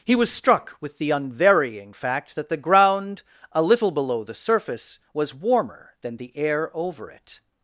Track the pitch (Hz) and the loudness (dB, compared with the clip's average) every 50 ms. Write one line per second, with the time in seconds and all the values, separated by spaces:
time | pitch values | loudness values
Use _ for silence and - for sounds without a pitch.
0 | _ - 247 240 240 - - - - 269 226 156 - - - _ - 143 - _ | _ 2 2 2 4 2 0 2 4 4 2 2 2 -10 -14 _ -12 -12 -8 _
1 | 156 147 151 143 139 135 117 117 170 202 196 165 143 123 110 101 101 101 101 - | -2 0 0 -2 -2 -6 -2 4 4 6 6 6 2 0 -6 -12 -14 -16 -14 -8
2 | - 127 127 143 - - - 160 147 - 165 151 135 160 190 196 196 196 196 196 | -4 -4 -4 -4 -6 -8 -10 -10 -6 -6 -6 -6 0 4 6 6 6 6 2 -2
3 | 196 202 202 - _ _ _ _ - _ _ 160 160 170 233 233 220 196 156 151 | -4 -10 -12 -14 _ _ _ _ -20 _ _ 0 4 4 2 2 2 -2 0 -2
4 | 139 127 120 113 107 - 110 - - - 226 208 - - 123 110 - - - - | -2 -2 -2 -4 -4 -8 -10 -6 0 0 0 0 0 -4 -8 -6 -6 -8 -10 -10
5 | _ _ _ 151 151 143 - 135 175 226 254 233 165 104 - - - - _ _ | _ _ _ -4 -4 -4 -4 -6 -2 0 2 2 0 -2 -10 -18 -20 -20 _ _
6 | - 120 117 117 123 123 _ 143 151 151 151 151 160 165 - 160 170 180 160 120 | -10 -10 -10 -10 -14 -12 _ -4 -2 -2 -2 -2 -4 -6 -6 -8 -8 -8 -8 -10
7 | 104 85 - - _ - - - _ _ _ _ | -16 -16 -18 -18 _ -18 -18 -18 _ _ _ _